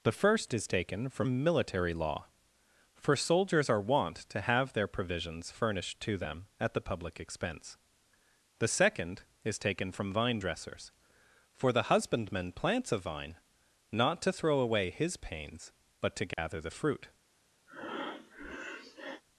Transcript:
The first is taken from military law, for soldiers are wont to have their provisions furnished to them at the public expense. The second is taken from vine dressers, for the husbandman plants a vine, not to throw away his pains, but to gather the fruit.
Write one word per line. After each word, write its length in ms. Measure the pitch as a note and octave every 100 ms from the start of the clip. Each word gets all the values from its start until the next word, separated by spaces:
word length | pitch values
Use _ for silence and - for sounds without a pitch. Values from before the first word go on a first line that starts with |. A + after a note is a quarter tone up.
The 80 | A#2+
first 400 | - G3+ A3 -
is 140 | A#2
taken 440 | - F#2+ F2 F#2 C3
from 340 | - C3+ B2+
military 500 | D3+ D#3 G#2 F#2+ F2
law, 320 | E2 D#2 - - _ _ _ _ _ _
for 200 | _ -
soldiers 540 | C#3 - E3+ G3 E3 C3+
are 120 | G#2+
wont 340 | G2 C#3 F2+ - -
to 120 | A2
have 320 | G2+ A#2+ C3+
their 140 | A2 G2+
provisions 640 | - F2 E2+ E2+ E2 -
furnished 480 | - A2+ F#2+ - -
to 160 | - G2
them 300 | D#2+ D2+ G2 _
at 140 | A2+
the 80 | -
public 380 | - F2+ E2+ -
expense. 580 | E2+ - F2+ D#2 - - _ _ _ _ _ _ _ _
The 100 | A2+
second 560 | - G3 - E2+ G2 - _
is 160 | A2 G2+
taken 320 | G#2 F#2+ F#2
from 200 | - G2+
vine 280 | G2+ A#2+ A2+
dressers, 540 | F#2 E2 - - - _ _ _ _ _ _
for 220 | _ C3
the 160 | A#2+ -
husbandman 640 | G3 - B2 G#2 G2 F2+
plants 380 | - D#3+ A#3+ B3
a 60 | G#2+
vine, 380 | F2 D2+ C#2+ E2+ _ _ _ _ _
not 300 | G#2+ B2+ E3+
to 100 | F#3+
throw 280 | F3+ E3 C#3+
away 300 | A#2+ A2 F#2
his 280 | - E3 -
pains, 560 | - D#2 D2+ D#2+ - _ _ _
but 160 | G2 -
to 100 | F#2+
gather 360 | - D#2+ E2
the 80 | D#2
fruit. 400 | - D#3 - - _ _ _ _ _ _ C6+ C6+ - - - - - - - - - - - - - _